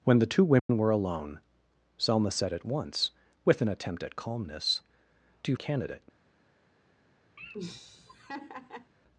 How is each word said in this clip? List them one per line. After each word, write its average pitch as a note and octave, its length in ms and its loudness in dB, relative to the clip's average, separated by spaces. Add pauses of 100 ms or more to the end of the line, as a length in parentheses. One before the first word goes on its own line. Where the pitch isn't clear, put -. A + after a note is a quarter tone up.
When B2 140 8
the A2+ 80 6
two F#3+ 180 4
women C3 340 4
were A2 120 2
alone, F2 520 -2 (540)
Selma A2 360 2
said F#2 220 -4
at E2+ 120 -8
once, A2+ 460 -6 (340)
with - 160 4
an A#2 60 2
attempt F#2 340 -6
at - 140 -10
calmness: G#2 640 -6 (640)
"Do C#3+ 80 0
you - 40 0
candidate?" G2 480 -6 (3250)